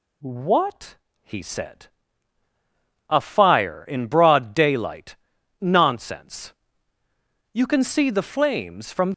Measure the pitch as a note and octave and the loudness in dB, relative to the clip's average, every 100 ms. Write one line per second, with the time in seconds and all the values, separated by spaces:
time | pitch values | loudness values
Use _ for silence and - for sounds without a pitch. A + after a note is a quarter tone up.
0 | _ _ C#3 B2 C#3 C4 F4+ _ - _ | _ _ -14 -10 0 0 0 _ -20 _
1 | _ _ _ G#2 E2+ - D#2+ A1 - _ | _ _ _ -12 -8 -10 -10 -14 -20 _
2 | _ _ _ _ _ _ _ _ _ _ | _ _ _ _ _ _ _ _ _ _
3 | _ D3+ - - F#3+ C3+ F#2 D#2 - C3+ | _ -2 0 4 6 4 0 -8 -10 -8
4 | A#2 D#3 E3 C#3+ A#2 G#2 D3 C3 F#2 D#2+ | -2 4 6 4 0 0 2 0 -4 -10
5 | - - _ _ _ _ F#3 F3+ D3+ A#2+ | -18 -20 _ _ _ _ 2 4 4 0
6 | - D#2 _ - - _ _ _ _ _ | -12 -14 _ -18 -18 _ _ _ _ _
7 | _ _ _ _ _ A3 B3 D4 B3+ - | _ _ _ _ _ -4 0 0 0 0
8 | C#4 G3 - C4+ D4 G3 F2+ F2 A2 - | 0 -2 -4 -2 -2 -2 -8 -14 -10 -4
9 | F#3 | -2